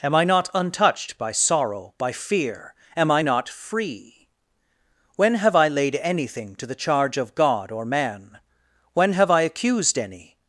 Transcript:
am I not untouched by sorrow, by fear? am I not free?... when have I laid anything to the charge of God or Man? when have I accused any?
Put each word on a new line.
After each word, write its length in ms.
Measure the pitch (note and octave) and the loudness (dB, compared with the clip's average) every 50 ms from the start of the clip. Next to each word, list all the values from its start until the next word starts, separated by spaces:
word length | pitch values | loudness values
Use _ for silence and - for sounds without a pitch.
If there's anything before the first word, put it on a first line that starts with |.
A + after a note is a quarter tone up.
| - | 0
am 120 | C#3+ D3+ | 2 2
I 80 | D#3+ E3+ | 2 4
not 260 | F3+ F#3 F#3 F3+ - - | 4 2 2 0 0 -4
untouched 640 | F#3+ F3+ F3+ - - G#3 F3 - - - - - | -2 -2 -2 0 2 2 2 2 0 -12 -16 -12
by 140 | _ A#2 A2 | _ -8 -6
sorrow, 600 | G#2+ - - - E3+ D#3 C3+ G#2+ G2+ G2 F2+ - _ | -2 -2 0 2 2 0 0 -2 -4 -8 -10 -14 _
by 140 | _ C3 B2 | _ -6 -6
fear? 640 | A#2+ - - - G#3 F#3+ D3 A#2 G2+ - - - _ _ _ _ _ | -6 -8 -4 -2 0 0 0 -2 -6 -10 -16 -20 _ _ _ _ _
am 160 | E3+ D#3+ D3+ | 0 2 2
I 100 | D3 D3+ | 2 2
not 280 | D#3+ C#3+ B2 B2 B2+ - | 2 2 0 0 0 -4
free?... 800 | - - - - G#3+ A3+ A3 F3 A#2 F#2+ - A#2 _ _ _ _ _ _ _ _ _ _ _ _ _ _ _ _ _ _ _ _ _ | -16 -18 -12 -6 -4 -4 -4 -4 -8 -12 -16 -20 _ _ _ _ _ _ _ _ _ _ _ _ _ _ _ _ _ _ _ _ _
when 180 | - G3 A3+ A#3+ | 0 2 2 2
have 180 | G#3+ G3+ A3 F#3 | 2 2 4 6
I 140 | E3 D#3 D#3 | 6 4 4
laid 280 | C#3+ C#3+ C#3+ C#3 C3+ | 2 0 0 0 -2
anything 600 | C#3 D3 E3+ F3+ E3+ C#3 A#2 - B2 A2 G2 G2 | -2 -2 -2 -2 -2 -4 -4 -6 -10 -12 -12 -12
to 100 | - C3+ | -12 -10
the 80 | A#2 B2+ | -10 -10
charge 440 | - - E3 D3+ C#3 C#3 C3+ A#2+ C#3 | -6 -2 0 0 2 0 0 -2 -4
of 160 | B2 G#2+ _ | -6 -4 _
God 360 | - D#3 C#3+ B2 G#2 F#2+ G2 | 2 2 2 2 0 -4 -8
or 120 | A2 A2 A2+ | -8 -8 -6
Man? 540 | A#2 C3+ D3 C#3+ A#2 G2+ G2+ G2 G2+ - - _ _ _ _ _ _ _ _ _ _ _ | -2 -2 -2 -2 -2 -6 -10 -16 -20 -20 -20 _ _ _ _ _ _ _ _ _ _ _
when 180 | E3+ F#3 G3+ | 2 2 2
have 180 | F#3+ F3+ G3 F3 | 4 2 4 4
I 120 | F3 E3 | 6 4
accused 560 | E3 D#3 - - - A#3+ B3 A3+ E3 - - C3+ | 4 0 -2 -2 -2 0 0 2 0 0 -2 -2
any? 400 | A2 G2 F#2+ F2+ - _ _ _ _ | -6 -6 -10 -18 -20 _ _ _ _